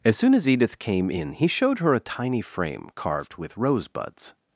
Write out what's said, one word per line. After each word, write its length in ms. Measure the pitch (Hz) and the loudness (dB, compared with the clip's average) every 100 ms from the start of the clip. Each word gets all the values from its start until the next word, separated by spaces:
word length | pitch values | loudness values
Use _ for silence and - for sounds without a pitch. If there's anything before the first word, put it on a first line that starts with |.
As 140 | 113 | 2
soon 180 | 110 247 | 4 4
as 140 | 262 135 | 4 4
Edith 320 | 127 117 - | 4 2 0
came 320 | - 95 92 | -2 0 0
in 240 | 90 78 | -2 -6
he 140 | - 170 | -2 0
showed 320 | - 269 269 | 2 0 2
her 160 | 165 | 2
a 60 | 123 | 2
tiny 420 | - - 123 123 | -2 -6 -2 -2
frame 480 | - - 82 57 50 | -4 -4 -4 -4 -14
carved 420 | - 90 76 69 - | -8 -4 -4 -6 -12
with 200 | 78 - | -12 -4
rosebuds. 800 | 131 127 80 - - _ - _ _ | 0 0 -4 -10 -10 _ -20 _ _